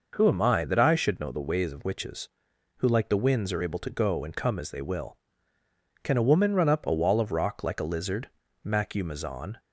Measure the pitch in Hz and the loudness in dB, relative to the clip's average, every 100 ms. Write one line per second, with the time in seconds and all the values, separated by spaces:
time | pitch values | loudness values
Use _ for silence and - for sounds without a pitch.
0 | _ - 214 95 113 98 76 95 135 160 | _ 2 4 4 2 2 2 4 4 4
1 | - 90 73 69 71 90 87 71 95 - | 0 -2 -4 -4 -2 0 0 -4 -6 -6
2 | - - - _ _ _ _ _ 127 117 | -8 -12 -16 _ _ _ _ _ 2 2
3 | - 101 127 131 95 90 87 78 - - | 2 2 2 2 0 -2 -2 -4 -6 0
4 | 107 82 76 - 127 98 73 69 71 87 | 0 0 -4 -4 -4 -4 -6 -8 -4 -4
5 | 62 - _ _ _ _ _ _ _ _ | -6 -14 _ _ _ _ _ _ _ _
6 | - 127 117 165 202 196 151 156 - 80 | -2 2 4 4 4 2 2 0 0 0
7 | 85 110 107 82 95 - 76 - 80 85 | 2 2 0 0 -2 -2 -6 -4 -4 -4
8 | 95 101 135 _ _ _ - 107 104 104 | -2 -4 -6 _ _ _ -4 -2 -2 -4
9 | 85 73 73 65 82 117 _ | -4 -6 -8 -8 -10 -12 _